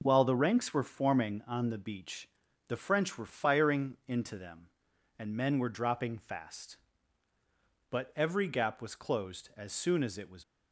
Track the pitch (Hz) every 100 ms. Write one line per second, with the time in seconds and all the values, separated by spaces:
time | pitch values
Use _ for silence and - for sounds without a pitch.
0 | 139 135 127 127 151 240 - 147 123 -
1 | 135 135 107 104 120 120 120 110 95 98
2 | 90 - - _ _ _ _ 120 - 202
3 | 190 - 107 - 147 143 151 143 135 -
4 | - 120 110 101 90 82 85 _ _ _
5 | _ - 110 110 135 143 123 104 120 120
6 | 120 113 - 90 80 - - - _ _
7 | _ _ _ _ _ _ _ _ _ 123
8 | 131 - 160 190 190 131 110 - 110 -
9 | - 120 95 92 - - 104 - 175 175
10 | 120 92 95 92 - _ _